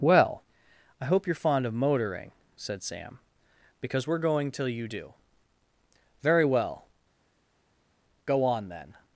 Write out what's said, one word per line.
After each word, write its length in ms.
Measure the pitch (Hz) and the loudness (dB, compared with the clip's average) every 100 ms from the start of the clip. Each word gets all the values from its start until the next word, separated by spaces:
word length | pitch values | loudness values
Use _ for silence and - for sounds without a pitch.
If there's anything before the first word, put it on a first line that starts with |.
"Well, 420 | 143 180 90 - _ _ _ _ _ _ | 8 6 6 0 _ _ _ _ _ _
I 60 | |
hope 220 | 131 190 180 | 0 0 0
you're 80 | |
fond 320 | 165 160 139 123 | -2 0 2 0
of 80 | |
motoring," 560 | 113 139 139 107 90 - _ _ - | 0 0 2 0 -6 -10 _ _ -16
said 240 | - 98 | -10 -8
Sam, 380 | - 87 85 - _ _ _ _ _ _ | -8 -12 -14 -18 _ _ _ _ _ _
"because 260 | 127 131 131 | -4 -4 -2
we're 100 | 165 | -2
going 320 | 160 151 143 | 0 0 -2
till 180 | - 131 | -4 -4
you 200 | 117 113 | -4 -6
do." 280 | 104 78 - _ _ _ _ _ _ _ _ _ _ | -8 -12 -20 _ _ _ _ _ _ _ _ _ _
"Very 240 | 139 170 147 | 2 4 4
well! 420 | 127 95 71 _ _ _ _ _ _ _ _ _ _ _ _ _ _ | 2 0 -8 _ _ _ _ _ _ _ _ _ _ _ _ _ _
Go 180 | - 135 | -2 0
on, 260 | 127 117 98 | 2 0 -4
then!" 280 | 85 71 - _ | -12 -16 -20 _